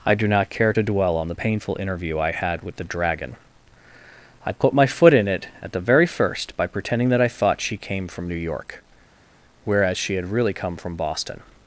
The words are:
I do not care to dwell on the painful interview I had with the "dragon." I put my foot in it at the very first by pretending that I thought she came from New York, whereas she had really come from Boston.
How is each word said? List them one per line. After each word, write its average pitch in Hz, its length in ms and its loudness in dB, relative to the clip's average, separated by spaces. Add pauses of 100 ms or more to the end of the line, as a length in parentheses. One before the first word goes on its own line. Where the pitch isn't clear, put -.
I 107 100 4
do 107 120 0
not 101 220 2
care 110 240 0
to 107 120 0
dwell 98 340 0
on 82 100 -2
the 85 80 -6
painful 107 480 -4
interview 90 380 -4
I 78 120 0
had 85 320 -4
with 87 140 -12
the 92 80 -8
"dragon." 82 500 -4 (1080)
I 131 80 -2
put 135 220 2
my 139 100 6
foot 160 300 8
in 104 120 4
it 95 220 -4 (140)
at 98 100 -12
the 87 80 -2
very 127 240 6
first - 500 -2
by 90 120 0
pretending 120 420 -2
that 123 120 4
I 123 80 4
thought - 340 0
she - 160 -6
came 95 280 -6
from 87 220 -8
New 87 80 -4
York, - 460 -8 (840)
whereas 101 340 2
she - 160 -4
had 92 180 -4
really 110 220 0
come 90 200 -6
from 85 200 -8
Boston. 80 460 -6 (260)